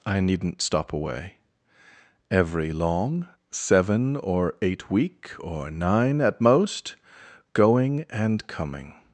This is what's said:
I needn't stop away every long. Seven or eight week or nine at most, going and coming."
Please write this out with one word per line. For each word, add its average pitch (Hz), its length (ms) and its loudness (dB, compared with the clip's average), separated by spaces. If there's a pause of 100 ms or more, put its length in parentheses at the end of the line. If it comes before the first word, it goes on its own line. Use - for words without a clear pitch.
I 98 140 0
needn't 92 420 -2
stop - 320 -2
away 76 440 -8 (920)
every 82 420 0
long. 87 580 -2 (240)
Seven 107 640 2
or 90 460 -2
eight 92 300 -2
week 135 480 -2
or 78 320 -8
nine 107 500 2
at 117 220 0
most, 139 560 2 (560)
going 127 560 2
and 110 380 -2
coming." 69 480 -10 (180)